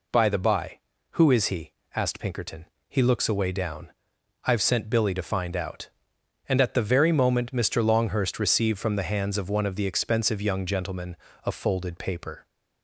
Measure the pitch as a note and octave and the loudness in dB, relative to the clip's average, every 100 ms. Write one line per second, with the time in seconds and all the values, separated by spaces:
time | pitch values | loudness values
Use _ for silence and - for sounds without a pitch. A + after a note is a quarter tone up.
0 | _ A#2+ A2 G2 G#2+ G2 E2 - _ _ | _ 2 4 2 2 0 -4 -14 _ _
1 | _ - D#3+ B2 - F2 D#2+ _ _ - | _ 2 4 4 2 -4 -8 _ _ -4
2 | G2+ - G2+ F2 F2+ D#2+ D#2 _ _ - | -4 -4 -6 -6 -10 -12 -16 _ _ 2
3 | B2 A#2+ - G2+ F#2 F#2 F2 D#2 E2 _ | 2 2 0 0 0 -2 -4 -6 -14 _
4 | _ _ _ _ - A#2+ - A#2+ G#2 A#2 | _ _ _ _ 0 0 2 0 2 2
5 | G#2+ F2 - G2+ F2+ F2 D#2+ - - _ | 2 -2 -2 -4 -2 -4 -6 -10 -18 _
6 | _ _ _ _ - C3 B2+ B2+ G#2 B2+ | _ _ _ _ -2 0 2 0 2 4
7 | D#3+ D#3 B2+ B2 A#2+ B2 A2+ B2 A2 A2+ | 4 4 4 2 0 -2 0 2 2 2
8 | A2+ G#2 F#2+ - G#2 - A2+ G2+ A2 G#2 | 2 0 -2 -2 -2 2 0 0 -2 -2
9 | E2+ G2+ G2 G2+ F#2 G#2 G2+ F#2+ G2 - | -2 -2 -2 -2 -2 0 0 -2 -2 -2
10 | - A2+ A2 G2+ G#2 F#2+ F#2 F#2+ F#2 F#2 | 0 0 0 -2 0 -2 -2 -2 -2 -6
11 | F2+ F2 - - - - G#2+ F#2+ F2+ E2 | -8 -12 -18 -6 -6 -2 -2 -2 -4 -6
12 | - F2 - D#2 _ _ _ _ | -6 -4 -8 -12 _ _ _ _